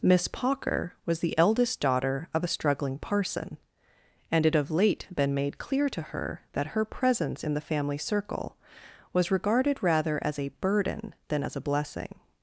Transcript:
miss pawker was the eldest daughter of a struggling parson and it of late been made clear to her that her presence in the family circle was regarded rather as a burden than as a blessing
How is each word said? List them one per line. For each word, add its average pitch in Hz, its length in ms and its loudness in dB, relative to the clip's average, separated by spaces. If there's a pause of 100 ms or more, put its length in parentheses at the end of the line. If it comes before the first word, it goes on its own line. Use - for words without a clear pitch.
miss 185 240 6
pawker - 640 -2 (120)
was 170 140 0
the - 180 0
eldest 220 420 4
daughter 135 540 0
of 160 100 0
a 175 40 -4
struggling 143 500 0
parson - 600 -4 (720)
and 160 140 4
it 160 100 4
of 147 160 0
late 190 420 2
been 139 200 2
made 139 260 -2
clear 277 300 0
to - 120 -4
her - 400 -6 (120)
that 147 140 -2
her 214 180 0
presence 180 580 0
in 151 120 -2
the 147 80 0
family 143 360 -2
circle - 600 -4 (540)
was 180 200 2
regarded 247 520 2
rather 156 400 2
as 147 160 -2
a 139 220 -4
burden - 540 0 (140)
than 147 140 0
as 143 140 -4
a 139 60 -4
blessing - 560 -4 (260)